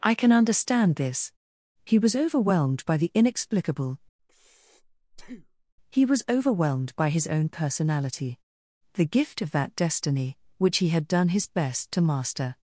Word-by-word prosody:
I 220 +1 +4
can 240 +1 +5
understand 230 - +4
this. 130 -2 -3 0.5
He 225 - +4
was 230 +2 +3
overwhelmed 200 - +1
by 165 -1 +2
the 170 +2 -1
inexplicable; 170 - 0 1.9
he 270 0 +3
was 265 -3 +1
overwhelmed 170 - 0
by 155 -2 +1
his 160 0 -1
own 155 0 0
personality 140 -5 -3 0.6
the 170 - +2
gift 260 - -1
of 150 - -6
that 140 -3 -2
destiny 145 -6 -1 0.2
which 185 -1 +3
he 180 -3 +1
had 165 -2 0
done 180 0 +2
his 200 +3 0
best 135 -9 -4
to 180 - 0
master. 135 -4 -1
165 Hz, 140 wpm, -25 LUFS, 140-220 Hz, 1.9 s, can